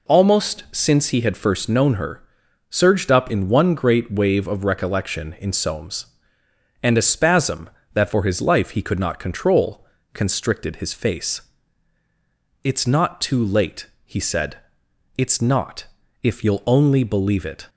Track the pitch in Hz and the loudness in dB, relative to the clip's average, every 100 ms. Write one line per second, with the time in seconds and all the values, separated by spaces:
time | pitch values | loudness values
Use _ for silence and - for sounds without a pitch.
0 | - 160 196 208 - - - - - 147 | 4 6 6 4 0 -10 -10 -4 2 2
1 | - 123 113 95 107 92 - 117 143 101 | 2 0 0 0 -2 -2 0 0 2 0
2 | 80 - _ _ _ _ _ - 180 196 | -4 -10 _ _ _ _ _ 2 4 4
3 | - 131 - 110 95 123 180 156 127 120 | 4 2 2 -4 2 4 4 2 2 2
4 | 117 101 101 98 98 101 98 95 92 95 | 0 0 2 2 0 -2 -2 -2 -2 -4
5 | - - 78 - 98 - - 78 82 - | -4 -10 -10 -8 -6 -4 -4 -6 -10 -14
6 | - _ _ _ _ _ _ _ 123 113 | -14 _ _ _ _ _ _ _ 2 2
7 | - - 160 180 - 80 82 _ _ - | 2 0 2 2 0 -8 -12 _ _ -2
8 | 101 107 95 90 - 160 90 104 - 92 | 0 0 0 -2 0 0 0 -4 -4 -4
9 | 90 - 95 - 180 175 90 - _ _ | -4 -4 -10 -4 2 2 0 -8 _ _
10 | _ - 101 - - 104 - - 87 - | _ -6 -4 -2 -4 -4 -6 -8 -12 -4
11 | 113 85 - - _ _ _ _ _ _ | -4 -4 -8 -10 _ _ _ _ _ _
12 | _ _ _ _ _ _ 135 - 123 147 | _ _ _ _ _ _ -4 -2 0 2
13 | 175 - - 127 107 104 90 - - _ | 0 -4 -4 -2 2 0 0 -6 -20 _
14 | _ 101 - 85 73 - _ _ _ _ | _ -6 -4 -4 -6 -10 _ _ _ _
15 | _ - 127 - 117 135 - - - _ | _ -4 -4 0 0 0 -4 -14 -20 _
16 | _ _ - - 107 101 - 131 147 135 | _ _ -4 0 -2 0 2 4 4 2
17 | 113 104 98 101 80 71 - | 0 0 0 -2 -4 -12 -18